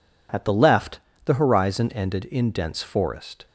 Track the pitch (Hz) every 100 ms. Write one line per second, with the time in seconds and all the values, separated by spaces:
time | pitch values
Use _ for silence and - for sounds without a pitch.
0 | _ _ _ 104 - 101 151 107 - -
1 | _ _ - 135 143 104 98 98 117 107
2 | 95 95 - 135 120 101 82 - - 110
3 | 82 - - - -